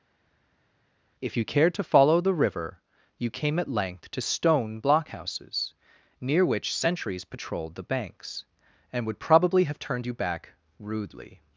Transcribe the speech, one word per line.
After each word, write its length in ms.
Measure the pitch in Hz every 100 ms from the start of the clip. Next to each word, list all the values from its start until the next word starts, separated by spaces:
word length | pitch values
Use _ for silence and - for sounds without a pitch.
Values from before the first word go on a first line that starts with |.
| _ _ _ _ _ _ _ _ _ _ _ _
If 160 | 123
you 80 | 120
cared 300 | 110 143 165
to 100 | -
follow 380 | - 139 139 170
the 120 | 180
river, 460 | 175 113 92 82 90 _ _ _ _
you 140 | 120
came 260 | - 147 160
at 140 | 175
length 400 | 113 95 90 -
to 100 | -
stone 580 | - - 165 151 110 110
blockhouses, 960 | 135 151 156 92 82 - - - - _ _ _ _ _
near 240 | 127 156
which 300 | 175 107 -
sentries 500 | - 156 180 110 90
patrolled 480 | - - - 90 82
the 100 | 90
banks, 600 | 95 135 98 _ - - _ _ _ _ _
and 140 | 123 110
would 100 | 104
probably 460 | - 165 175 185
have 160 | 156 147
turned 260 | - 123
you 80 | 123
back 400 | 123 92 85 - _ _ _
rudely. 640 | 104 107 101 60 60 98 _